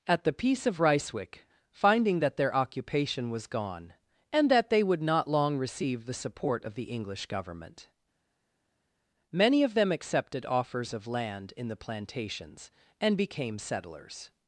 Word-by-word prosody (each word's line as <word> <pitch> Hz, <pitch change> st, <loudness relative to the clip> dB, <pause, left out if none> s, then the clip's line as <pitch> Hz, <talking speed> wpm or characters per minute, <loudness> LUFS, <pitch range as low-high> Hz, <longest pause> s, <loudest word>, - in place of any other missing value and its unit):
At 175 Hz, -1 st, +3 dB
the 155 Hz, -, +2 dB
peace 255 Hz, -, 0 dB
of 220 Hz, -9 st, 0 dB
Ryswick, 150 Hz, -3 st, +1 dB, 0.3 s
finding 205 Hz, -3 st, +5 dB
that 145 Hz, -4 st, +1 dB
their 135 Hz, -2 st, +1 dB
occupation 135 Hz, 0 st, -1 dB
was 115 Hz, -1 st, -6 dB
gone, 90 Hz, -7 st, -7 dB, 0.4 s
and 300 Hz, -1 st, +5 dB
that 240 Hz, -4 st, +6 dB
they 215 Hz, -1 st, +5 dB
would 185 Hz, -5 st, +1 dB
not 160 Hz, -1 st, +2 dB
long 145 Hz, -1 st, +2 dB
receive 125 Hz, -1 st, -4 dB
the 130 Hz, -, -6 dB
support 120 Hz, -1 st, -4 dB
of 110 Hz, -, -9 dB
the 120 Hz, -, -7 dB
English 105 Hz, -3 st, -7 dB
government, 85 Hz, -4 st, -10 dB, 1.4 s
many 235 Hz, -, +6 dB
of 255 Hz, -6 st, +1 dB
them 210 Hz, -5 st, +4 dB
accepted 140 Hz, -4 st, -2 dB
offers 125 Hz, -2 st, -2 dB
of 115 Hz, 0 st, -8 dB
land 105 Hz, -5 st, -5 dB
in 120 Hz, -1 st, -6 dB
the 110 Hz, -, -7 dB
plantations 105 Hz, -, -9 dB, 0.3 s
and 215 Hz, -2 st, +3 dB
became 140 Hz, -, -3 dB
settlers. -, -, -9 dB
135 Hz, 155 wpm, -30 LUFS, 115-175 Hz, 1.4 s, that